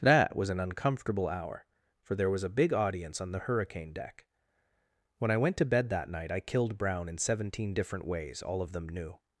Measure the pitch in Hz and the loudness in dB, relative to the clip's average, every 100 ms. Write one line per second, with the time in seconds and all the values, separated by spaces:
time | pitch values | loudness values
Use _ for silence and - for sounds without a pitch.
0 | 127 151 104 - 98 92 92 - 139 135 | 8 6 6 2 0 0 -2 0 0 0
1 | - 101 87 90 82 - - _ _ _ | -2 0 0 -2 -6 -10 -16 _ _ _
2 | _ 98 95 95 92 110 165 107 104 92 | _ 2 2 2 0 2 4 4 2 -2
3 | 82 - 92 95 - 120 98 - 80 71 | -8 -6 -4 -4 0 0 0 -6 -8 -10
4 | 64 - _ _ _ _ _ _ _ _ | -12 -14 _ _ _ _ _ _ _ _
5 | _ _ 113 110 151 190 139 120 120 92 | _ _ 2 4 2 2 2 2 2 -2
6 | 73 85 82 92 - 127 117 101 98 90 | -2 -6 -2 -4 0 0 0 0 0 0
7 | 85 85 - 110 104 - 104 95 95 95 | -4 -4 -2 0 -2 -4 -2 0 -2 -4
8 | 82 85 73 62 - 92 87 90 82 90 | -2 -4 -4 -8 -4 -2 -2 -4 -6 -6
9 | 80 82 _ _ | -8 -12 _ _